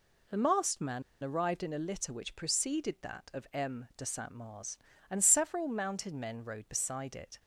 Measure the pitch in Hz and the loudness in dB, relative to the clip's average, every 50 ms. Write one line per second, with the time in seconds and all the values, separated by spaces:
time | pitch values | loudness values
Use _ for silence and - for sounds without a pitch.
0 | _ _ _ _ _ _ - 202 240 302 370 392 359 - - - 170 135 123 123 | _ _ _ _ _ _ 0 4 6 6 6 6 4 2 0 0 -2 -2 -2 -4
1 | - _ _ _ 139 139 139 165 175 175 175 175 185 160 156 151 160 175 196 - | -6 _ _ _ -6 -2 0 2 2 2 2 0 -2 -2 -2 -2 -2 -2 -2 -4
2 | - - 123 117 - - - - - 151 - - - 262 285 320 294 226 160 _ | -4 -6 -6 -8 -8 -8 -8 -6 -2 0 2 2 2 2 0 0 0 -2 -4 _
3 | - - - - - - - 135 - - - 143 139 135 131 120 123 - _ - | -8 -10 -10 -10 -12 -8 -10 -10 -10 -4 0 0 0 0 0 -6 -8 -12 _ -8
4 | 135 - - - 113 - - 117 117 110 107 104 104 - - _ _ - - - | -6 -4 -4 -4 -6 -8 -8 -10 -12 -10 -10 -10 -10 -10 -10 _ _ -20 -20 -20
5 | - - 190 202 196 - - 294 320 - - 349 330 285 233 214 190 196 196 190 | -10 -4 0 6 8 10 10 8 8 2 0 -2 0 0 0 0 -2 -2 -2 -4
6 | - 202 156 135 120 113 113 117 113 117 110 107 107 _ - - - - 131 131 | -6 -6 -6 -4 -4 -4 -6 -6 -8 -8 -8 -8 -8 _ -2 -2 -2 -2 -2 -6
7 | 135 135 - - - _ - - _ | -6 -8 -8 -12 -12 _ -16 -20 _